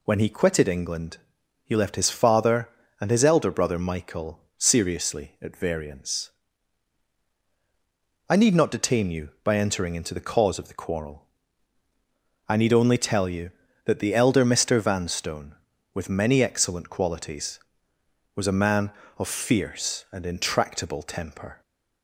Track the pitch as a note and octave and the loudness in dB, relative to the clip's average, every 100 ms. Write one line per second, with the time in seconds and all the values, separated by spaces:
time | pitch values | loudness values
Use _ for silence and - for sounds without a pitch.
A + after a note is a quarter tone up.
0 | - G#2 G#2+ - F#3 F#3 G#2 F2+ E2+ E2 | -2 0 0 2 2 4 2 0 -6 -8
1 | E2 - _ _ _ _ _ A2+ G2 - | -8 -14 _ _ _ _ _ 0 0 -2
2 | - - A#2+ A2 A2+ A#2 A#2 _ _ _ | -4 2 4 6 4 0 -4 _ _ _
3 | G2+ A#2+ C#3+ D#3+ G2+ F2+ F2 F2 F2+ F2+ | -2 2 4 4 2 0 0 0 -4 -6
4 | - F2 D#2+ E2 _ _ - B2 F2+ E2+ | -8 -10 -10 -14 _ _ 2 2 2 -2
5 | - D2+ C#2+ _ E2 - F2+ E2 D2+ C2+ | -6 -8 -14 _ -16 -6 -4 -4 -8 -12
6 | - - - _ _ _ _ _ _ _ | -8 -8 -8 _ _ _ _ _ _ _
7 | _ _ _ _ _ _ _ _ _ _ | _ _ _ _ _ _ _ _ _ _
8 | _ _ _ F3 A#3 E3+ C3 A#2+ - A#2+ | _ _ _ 4 6 6 2 0 0 0
9 | F#2+ D#2+ D2+ _ - G#2 G#2 - F2 E2+ | 0 -4 -10 _ 0 0 0 -2 -4 -6
10 | F2 F2+ - - G2+ E2+ - - - E2 | -8 -10 -2 2 2 0 -10 -14 -8 -8
11 | D2 D2 _ _ _ _ _ _ _ _ | -8 -16 _ _ _ _ _ _ _ _
12 | _ _ _ _ - A2 A2+ A#2 A#2+ A#2+ | _ _ _ _ -2 2 4 6 6 2
13 | - G#2+ F#2 F2 F2 _ _ _ - G#2+ | 2 0 0 -4 -10 _ _ _ -4 0
14 | G#2 A#2 B2+ C3+ B2 A#2+ - B2 G#2+ F#2+ | 2 4 6 6 4 2 2 2 2 -2
15 | E2+ - E2+ D#2 D2 - _ _ _ G2 | -2 -6 -6 -10 -14 -20 _ _ _ -10
16 | F2+ F#2+ A2 C3+ A2+ - - F2 D#2+ - | -4 0 2 4 2 0 -4 -4 -8 -4
17 | F2+ E2 - D2 - - _ _ _ _ | -2 -2 -10 -10 -10 -12 _ _ _ _
18 | _ _ _ - G2 F#2+ G#2 G#2 G#2 - | _ _ _ -4 -2 2 2 2 -2 -10
19 | - - G2+ - - A2 D2+ - - - | -20 -10 -8 -6 0 0 0 -8 -8 -8
20 | _ G2 F2 F2 - - - - F#2 D2 | _ -10 -8 -4 -2 0 -2 -6 -8 -8
21 | - - D#2 - - - _ _ _ _ | -8 -10 -10 -14 -18 -18 _ _ _ _